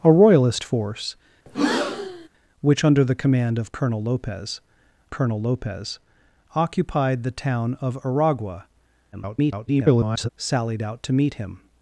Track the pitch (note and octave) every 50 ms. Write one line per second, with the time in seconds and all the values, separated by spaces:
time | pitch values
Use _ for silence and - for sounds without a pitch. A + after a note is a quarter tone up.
0 | - E3 D#3+ E3+ G#3 A3 F#3+ C#3+ B2+ B2 A2 - - - - A#2 G#2 G2+ G#2 -
1 | - - - _ _ _ _ _ _ - - C#4 D4 - B3 C4+ - - - G#4
2 | G4 F#4+ F4+ E4+ E4 - _ _ _ _ _ _ - C#3+ D3 - - D3+ D3 C#3
3 | C#3 B2 C3 - - C#3 C3 B2+ A#2+ A#2 A2+ A#2 A2+ - - - C#3+ B2 A2+ G#2+
4 | G#2+ A#2 B2+ B2+ - C3 G2 F#2+ G2 - - - _ _ _ _ _ _ _ _
5 | _ _ - - C3+ A#2+ A2 G#2 G#2+ A#2+ B2+ - - G#2+ F#2+ F#2 G2+ - - -
6 | _ _ _ _ _ _ _ _ _ _ - D#3 E3 E3 - F#3 E3+ - - D3+
7 | C3+ C3 C3 B2 A2+ C3 - - - C#3 B2+ A#2+ A#2 A#2 B2+ - C#3 B2+ A#2+ C3
8 | - C3 B2+ C#3+ D#3 D#3+ D3 G#2 A2 G2 F2 E2+ - _ _ _ _ _ _ _
9 | _ _ - G2 G2 G2 A2 - D3 D3+ G2+ G2+ A#2 - C#3+ C#3 B2 D3+ B2+ A#2
10 | A2 G#2+ G#2+ - - A#2+ _ - - - D3 B2 A#2 A2+ A2+ G#2+ G#2+ G#2+ A2+ -
11 | - - C3 C3 C#3+ C#3+ - - G#2+ F#2 F#2 F2+ _ _ _ _